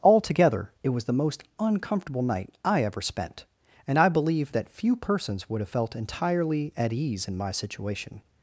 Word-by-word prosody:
Altogether, 180 Hz, -, +6 dB
it 135 Hz, -, +1 dB
was 120 Hz, -4 st, -1 dB
the 120 Hz, -, 0 dB
most 145 Hz, +2 st, 0 dB, 0.2 s
uncomfortable 200 Hz, -10 st, -1 dB
night 95 Hz, -7 st, -3 dB
I -, -, +4 dB
ever -, -, -4 dB
spent, -, -, -4 dB, 0.4 s
and 140 Hz, +3 st, +2 dB
I 165 Hz, -, +9 dB
believe 155 Hz, -3 st, +1 dB
that -, -, -2 dB
few 240 Hz, +3 st, +1 dB
persons 195 Hz, -, -2 dB
would 110 Hz, -1 st, -3 dB
have 105 Hz, -, -6 dB
felt 115 Hz, -1 st, -2 dB
entirely 155 Hz, +6 st, -1 dB
at 115 Hz, -1 st, 0 dB
ease 115 Hz, -7 st, -2 dB
in 95 Hz, -2 st, -6 dB
my 100 Hz, 0 st, -3 dB
situation. 100 Hz, 0 st, -5 dB
135 Hz, 180 wpm, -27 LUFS, 110-170 Hz, 0.4 s, I